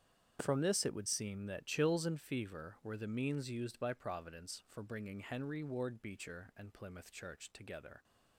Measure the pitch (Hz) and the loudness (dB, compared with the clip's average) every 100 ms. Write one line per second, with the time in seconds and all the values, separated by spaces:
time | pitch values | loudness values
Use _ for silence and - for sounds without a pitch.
0 | _ _ _ - - 139 170 202 - - | _ _ _ 0 4 6 6 6 4 2
1 | 101 - 107 98 101 92 - - 156 170 | 0 0 0 -2 -2 -2 -2 6 6 6
2 | 165 156 - 131 101 85 80 - 107 110 | 4 0 0 0 0 -4 -8 -8 -6 -2
3 | 107 113 135 147 131 120 120 - 120 127 | 0 2 2 2 0 -2 -2 0 0 0
4 | - 87 82 82 90 - _ - 104 110 | -2 -2 -4 -10 -8 -10 _ -10 -4 -4
5 | 101 101 98 123 143 151 147 127 127 117 | -2 -4 -2 -2 0 -2 0 0 0 -2
6 | 107 95 - 87 - - 104 - 98 90 | -6 -6 -6 -8 -10 -12 -12 -10 -10 -10
7 | - - 92 78 - - 101 82 - - | -12 -8 -8 -8 -12 -12 -8 -8 -8 -14
8 | _ _ _ | _ _ _